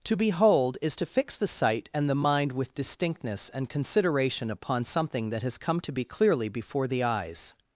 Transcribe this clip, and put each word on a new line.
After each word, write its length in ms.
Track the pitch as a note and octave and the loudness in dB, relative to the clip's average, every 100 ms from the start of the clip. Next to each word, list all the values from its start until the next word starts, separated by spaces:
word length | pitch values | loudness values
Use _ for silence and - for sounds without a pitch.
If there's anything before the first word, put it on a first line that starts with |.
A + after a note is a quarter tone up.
To 120 | - G#3 | 0 2
behold 600 | A3 E3+ G#3+ D#3+ B2+ C3 | 2 6 6 6 4 0
is 160 | D#3 | -4
to 100 | - | -2
fix 300 | D#3+ - C#4 | 0 0 -2
the 140 | - G3+ | -4 -4
sight 420 | - A#2+ A2+ - | 2 2 2 -2
and 160 | D3+ C#3+ | -2 0
the 80 | |
mind 360 | C#3 C#3+ C#3+ C#3+ | 2 2 2 0
with 240 | B2+ B2+ | -2 -4
distinctness 720 | - C3 - E3+ D#3+ A#2+ G2+ - | -6 -8 -4 -4 -2 -6 -6 -6
and 180 | C3 B2+ | -6 -4
consideration 840 | C#3+ C3+ G#3+ F#3 C#3 C3+ - A2+ | -4 0 0 2 2 0 -2 -6
upon 340 | G#2 - B2 | -6 -2 -2
something 460 | A#2+ E3 D#3+ B2+ A2 | 0 -2 -2 -4 -4
that 120 | A2 | -2
has 140 | B2 - | -4 -4
come 240 | - E3+ | -4 -2
to 100 | - | -2
be 140 | C3 | -6
clearly 440 | A#2+ - A3 D3 A2 | -6 2 4 4 0
before 380 | A2+ - C#3 C3 | -4 -4 -4 -2
the 160 | B2+ | 0
eyes. 520 | A#2+ A2 E2 E2+ - _ _ | 0 0 -4 -12 -18 _ _